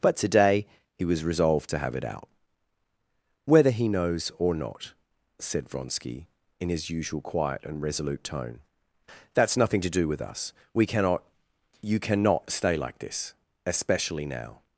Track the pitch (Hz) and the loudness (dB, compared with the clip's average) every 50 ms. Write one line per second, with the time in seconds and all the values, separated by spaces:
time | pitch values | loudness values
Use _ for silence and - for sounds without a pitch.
0 | - 190 170 - - 101 98 107 101 101 101 104 101 _ _ _ _ _ _ - | 4 2 2 2 -2 4 6 6 6 8 4 2 0 _ _ _ _ _ _ -4
1 | 92 85 87 80 78 82 82 82 82 80 80 73 - - 80 73 67 64 60 65 | 0 0 0 0 0 -2 2 4 4 4 4 2 0 -4 -6 -4 -4 -4 -4 -4
2 | 58 53 52 - - _ _ _ _ _ _ _ _ _ _ _ _ _ _ _ | -6 -6 -10 -12 -16 _ _ _ _ _ _ _ _ _ _ _ _ _ _ _
3 | _ _ _ _ _ _ _ _ _ 139 151 160 143 135 117 110 120 110 101 92 | _ _ _ _ _ _ _ _ _ 6 8 8 8 6 4 2 0 2 2 2
4 | 87 87 87 82 - - - - 87 90 85 80 69 55 - - - - - _ | 2 0 0 -2 -4 -8 -4 0 0 0 0 0 -4 -6 -8 -12 -18 -18 -20 _
5 | _ _ _ _ _ _ _ - - - - 78 64 - - 67 65 64 - - | _ _ _ _ _ _ _ -14 -10 -6 -6 -6 -6 -6 -10 -10 -8 -6 -8 -8
6 | - 62 60 65 85 _ _ _ _ _ _ _ 92 87 85 80 78 - 82 82 | -8 -8 -10 -10 -14 _ _ _ _ _ _ _ -4 -4 -4 -4 -4 -6 -6 -6
7 | 78 - 80 76 - - - 85 76 71 65 - - - 76 76 73 76 73 - | -6 -6 -8 -8 -8 -4 -4 -2 -2 -2 -4 -6 -8 -10 -8 -6 -6 -4 -4 -4
8 | 76 71 69 - _ - 78 69 62 58 58 58 - _ _ _ _ _ _ _ | -4 -4 -6 -6 _ -8 -8 -8 -8 -8 -12 -16 -20 _ _ _ _ _ _ _
9 | _ - - - - _ _ - 117 - - 127 117 104 - 98 87 90 82 92 | _ -20 -20 -20 -20 _ _ 0 0 2 2 2 2 2 2 0 0 0 0 0
10 | 85 76 76 - - 50 - - - - _ _ _ _ _ 117 110 - - 110 | 0 0 -2 -4 -6 -10 -10 -12 -12 -12 _ _ _ _ _ 2 2 4 2 2
11 | 98 92 90 - _ _ _ _ _ _ _ _ _ _ _ _ - 104 107 107 | 2 2 0 -2 _ _ _ _ _ _ _ _ _ _ _ _ -2 -2 -2 -2
12 | - - 104 101 104 107 87 - - - - - - 92 85 76 67 60 - _ | 2 0 0 4 4 4 2 2 -2 -8 -6 -2 0 0 0 0 -4 -6 -8 _
13 | - - - - - - _ _ _ _ _ _ _ - - - - - 95 90 | -12 -10 -10 -10 -10 -12 _ _ _ _ _ _ _ -4 -4 -4 -2 -2 -2 -2
14 | - - 85 76 73 73 65 60 57 57 53 - _ _ _ | -2 -4 -4 -6 -6 -6 -8 -10 -10 -14 -16 -20 _ _ _